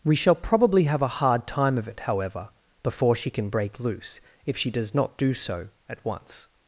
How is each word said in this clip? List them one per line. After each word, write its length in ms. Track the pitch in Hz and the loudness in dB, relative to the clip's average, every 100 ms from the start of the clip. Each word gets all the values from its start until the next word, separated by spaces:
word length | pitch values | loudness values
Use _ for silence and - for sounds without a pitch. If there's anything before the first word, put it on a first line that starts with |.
We 120 | 151 | 2
shall 200 | 151 190 | 4 4
probably 500 | 165 - 220 233 190 | 2 2 4 6 4
have 180 | 151 147 | 4 2
a 180 | 131 - | -2 2
hard 240 | 135 120 | 2 2
time 320 | - - 139 127 | 0 0 2 2
of 100 | 107 | -4
it, 140 | - | -8
however, 480 | - 101 95 90 95 _ _ _ | -4 -2 -2 -6 -14 _ _ _
before 340 | 123 - 123 113 | -6 0 2 2
she 140 | - | -2
can 180 | - 101 | -4 -2
break 320 | 110 104 - | -2 -4 -4
loose 400 | 117 98 - - _ _ - | -6 -4 -8 -8 _ _ -8
if 100 | - | -4
she 140 | 127 | -4
does 240 | 117 107 | -4 -2
not 220 | 143 - - | -2 -2 0
do 160 | 135 | 0
so 360 | 127 - 87 92 _ - | 0 -2 -4 -10 _ -18
at 160 | 117 | -10
once. 440 | 113 98 - - - _ | -8 -8 -12 -18 -18 _